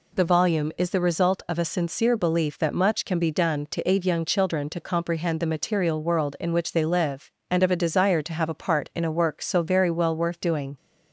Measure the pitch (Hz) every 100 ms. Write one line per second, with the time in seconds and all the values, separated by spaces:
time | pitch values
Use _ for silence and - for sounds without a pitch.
0 | _ - 170 175 180 160 151 - 180 190
1 | 175 165 185 190 - 165 165 - 170 -
2 | 233 240 170 170 151 - 156 170 196 214
3 | - 170 165 156 170 147 147 - - 190
4 | 175 170 160 - 190 156 143 170 - 175
5 | 170 165 170 160 160 156 - 208 175 156
6 | 156 170 147 - 170 170 165 170 156 180
7 | 151 135 - _ _ 180 185 175 170 185
8 | 196 165 147 160 165 156 - 156 - -
9 | 165 156 165 - - 180 165 185 180 165
10 | 165 160 170 175 170 156 139 139 _ _
11 | _